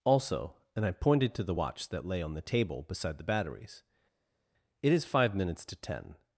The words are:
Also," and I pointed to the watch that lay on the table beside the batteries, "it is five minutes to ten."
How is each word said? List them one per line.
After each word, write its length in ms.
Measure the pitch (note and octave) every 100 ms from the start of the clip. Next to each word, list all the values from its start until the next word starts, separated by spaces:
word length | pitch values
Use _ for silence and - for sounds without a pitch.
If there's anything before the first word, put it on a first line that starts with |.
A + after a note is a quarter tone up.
Also," 520 | - C3+ - C#2 E2 - _
and 100 | -
I 60 | G#2
pointed 420 | - D3 C#3+ B2+
to 80 | -
the 120 | F#2
watch 360 | F2 C#2 - -
that 180 | E2 D#2+
lay 160 | F2+
on 120 | D#2+
the 80 | D#2
table 400 | - A#2+ G2+ C2
beside 360 | D2 - E2+ D2+
the 60 |
batteries, 580 | D#2+ G#2+ E2 A#1+ - - _ _ _ _ _ _ _ _ _ _
"it 100 | C#3
is 120 | E3+
five 300 | - C3+ A#2+
minutes 300 | G2+ F2+ E2 -
to 100 | -
ten." 400 | - C2 G1+ D#2+ _